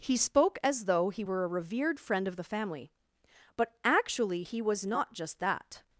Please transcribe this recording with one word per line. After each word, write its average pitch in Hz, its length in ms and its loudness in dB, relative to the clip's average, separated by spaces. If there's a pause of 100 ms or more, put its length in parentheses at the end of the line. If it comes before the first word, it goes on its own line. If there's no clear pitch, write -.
He 254 160 0
spoke 302 460 4
as 262 220 0
though 180 260 4
he 214 120 -6
were 190 220 -2
a 175 100 -2
revered 233 460 -2
friend 190 260 -2
of 180 120 -4
the 175 60 -8
family. 170 500 -6 (640)
But 226 160 0 (120)
actually 226 600 2
he 226 200 -6
was 208 240 0
not 226 280 -2
just - 260 -10
that. - 420 -4 (180)